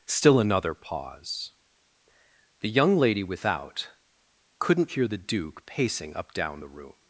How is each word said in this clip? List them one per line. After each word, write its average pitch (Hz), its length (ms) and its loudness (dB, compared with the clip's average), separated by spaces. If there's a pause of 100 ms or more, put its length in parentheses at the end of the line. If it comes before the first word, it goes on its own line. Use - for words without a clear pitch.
Still 139 340 6
another 95 340 2
pause. 67 760 -12 (1080)
The 110 80 -4
young 143 280 4
lady 110 260 4
without 90 680 -6 (720)
couldn't 170 320 0
hear 127 180 -2
the 104 100 -6
Duke 87 480 -6
pacing 92 500 -4
up - 180 -10
down 76 280 -6
the 73 80 -14
room. 69 280 -18 (140)